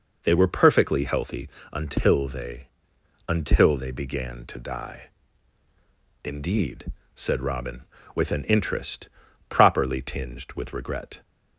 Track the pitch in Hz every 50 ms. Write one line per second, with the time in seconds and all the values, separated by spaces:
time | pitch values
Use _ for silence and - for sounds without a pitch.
0 | _ _ _ _ _ 85 85 85 95 92 - - - 160 - - 95 - - 71
1 | 69 - - 65 60 - - 60 58 - - - - - - 76 78 73 - -
2 | - 107 85 71 69 67 67 65 60 60 60 62 - _ _ _ _ _ _ _
3 | _ _ _ _ _ - 85 82 73 - - - 98 80 73 65 65 65 64 71
4 | 73 65 71 67 64 60 58 60 58 58 - 60 60 67 64 58 57 53 - 50
5 | - _ _ _ _ _ _ _ _ _ _ _ _ _ _ _ _ _ _ _
6 | _ _ _ _ - 71 71 73 73 87 101 110 87 67 57 - - - - _
7 | _ _ _ - - - 73 65 65 69 67 62 62 62 60 62 - _ _ -
8 | - - - 82 - - 82 71 67 - 107 110 - - - 53 - - - -
9 | - _ _ - - _ _ _ _ _ - - 107 95 - 78 67 65 65 67
10 | 65 - - 69 65 60 60 60 - - - - 62 - - 65 60 - 69 50
11 | 50 _ - - _ _ _ _ _ _ _